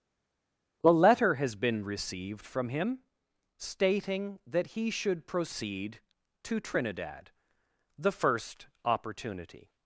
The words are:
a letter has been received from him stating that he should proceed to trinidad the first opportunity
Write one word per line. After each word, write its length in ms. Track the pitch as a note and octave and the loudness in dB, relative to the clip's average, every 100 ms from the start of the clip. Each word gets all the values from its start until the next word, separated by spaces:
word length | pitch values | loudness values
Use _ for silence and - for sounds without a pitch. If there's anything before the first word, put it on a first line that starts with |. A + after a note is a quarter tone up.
| _ _ _ _ _ _ _ _ | _ _ _ _ _ _ _ _
a 80 | D#3+ | 6
letter 440 | E3 F#3 A#3+ G#3 C3+ | 8 8 8 2 2
has 200 | C#3 G2+ | -2 0
been 280 | A#2+ A2 | 0 0
received 600 | G2+ G2+ - F#2+ F#2 G#2+ | -2 -6 -6 -6 -8 -8
from 260 | - C3 B2 | -6 -4 -4
him 320 | C#3 G#3 C4 _ _ _ _ _ _ | -2 -4 -4 _ _ _ _ _ _
stating 800 | - - F#3+ G3+ F#3+ F#3+ G3+ G3 - | -14 0 2 2 -2 -6 -6 -12 -4
that 220 | D#3+ F3 | -2 -2
he 220 | A3+ A3+ | -4 -4
should 380 | - G#3 F3 - | -2 -2 -2 -2
proceed 720 | F3+ E3 - G#2+ F#2+ G#2 A#2 _ _ _ _ | -4 -4 -6 -6 -4 -8 -10 _ _ _ _
to 160 | - A3 | -6 -6
trinidad 720 | - E3 A#2 F2+ D#2+ C#2 - _ _ _ _ _ _ - | -2 -2 -2 -4 -8 -10 -20 _ _ _ _ _ _ -4
the 140 | F3+ | -4
first 540 | - D3+ A#2 - - - _ | 2 0 0 -4 -18 -20 _
opportunity 880 | A#2+ A2+ A2+ G#2 A#2+ F#2 E2+ - - _ | 0 0 -2 -8 -8 -8 -10 -16 -20 _